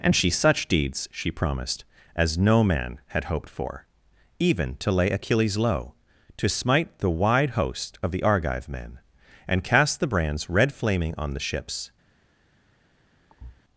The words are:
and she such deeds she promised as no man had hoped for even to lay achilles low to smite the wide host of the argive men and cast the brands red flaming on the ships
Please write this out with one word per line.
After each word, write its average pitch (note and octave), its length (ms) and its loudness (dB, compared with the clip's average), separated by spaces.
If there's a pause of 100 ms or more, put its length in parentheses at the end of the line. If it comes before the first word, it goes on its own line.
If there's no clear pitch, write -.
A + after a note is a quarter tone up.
and F2 140 4
she - 140 2
such - 380 2
deeds C#2+ 440 0
she - 200 -6
promised C2+ 540 -4 (300)
as D#2+ 220 0
no G#2+ 260 6
man C2 360 0 (100)
had - 160 -4
hoped - 240 -6
for - 360 -10 (540)
even C#3 380 2
to - 140 -2
lay F#2 200 2
achilles G#2+ 460 0
low F2+ 360 -2 (440)
to - 120 0
smite C#3+ 500 0
the G2 100 0
wide A2 420 2
host - 520 -4
of F2 80 -2
the F2+ 120 -4
argive E2 440 0
men B1 320 -10 (480)
and F#2 160 0
cast C#3+ 360 2
the F3 80 0
brands D#2 420 0
red A2+ 240 2
flaming F2+ 440 -2
on D2 160 -4
the C#2 60 -4
ships - 520 -8 (1900)